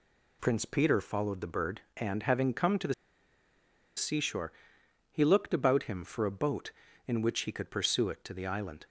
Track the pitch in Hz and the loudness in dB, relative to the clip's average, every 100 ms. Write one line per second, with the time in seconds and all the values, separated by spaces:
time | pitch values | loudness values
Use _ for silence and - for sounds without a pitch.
0 | _ _ _ _ - 113 - - 156 113 | _ _ _ _ 0 0 -2 0 2 2
1 | - 104 104 98 87 92 82 104 _ - | 0 -4 -2 -4 -4 -2 -2 -4 _ -6
2 | 110 101 123 127 131 117 175 202 147 131 | -4 -2 0 2 2 2 0 0 0 -4
3 | _ _ _ _ _ _ _ _ _ - | _ _ _ _ _ _ _ _ _ -8
4 | - 151 - 95 82 - - _ _ _ | -2 -2 -2 -4 -6 -10 -20 _ _ _
5 | _ - 147 202 - 151 131 135 - 92 | _ 2 6 4 4 2 4 4 0 -6
6 | - - 104 95 147 104 - - - - | -6 0 0 2 -2 -2 -6 -18 -20 -16
7 | - 117 110 - - - 95 104 92 - | -2 0 2 0 -6 -6 -4 -2 0 0
8 | 104 - - 92 92 101 95 78 - | 0 -2 -8 -6 -2 -2 -4 -8 -16